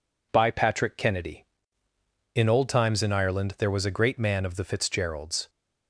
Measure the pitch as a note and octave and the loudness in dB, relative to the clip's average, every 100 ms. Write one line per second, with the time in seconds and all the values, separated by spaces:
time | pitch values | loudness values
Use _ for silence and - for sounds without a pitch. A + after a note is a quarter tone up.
0 | _ _ _ A2+ A2+ - A2+ - A#2 - | _ _ _ 2 2 2 0 2 -4 0
1 | A#2 F#2+ E2+ E2+ _ _ _ _ _ _ | -2 -2 -6 -12 _ _ _ _ _ _
2 | _ _ _ - A2 A#2+ C3+ B2+ A2+ G#2 | _ _ _ 0 4 4 2 2 2 0
3 | G#2 G2+ F#2+ F#2+ G2 - G#2 G2 G2 F2+ | 0 0 0 0 -4 -2 0 0 -2 0
4 | A#2+ C3 A2 G2 F#2 F2+ F#2+ G2+ - - | 0 0 -2 0 -4 -6 -6 -4 -4 -4
5 | F2 D2+ D#2+ - - _ _ _ | -4 -6 -8 -8 -8 _ _ _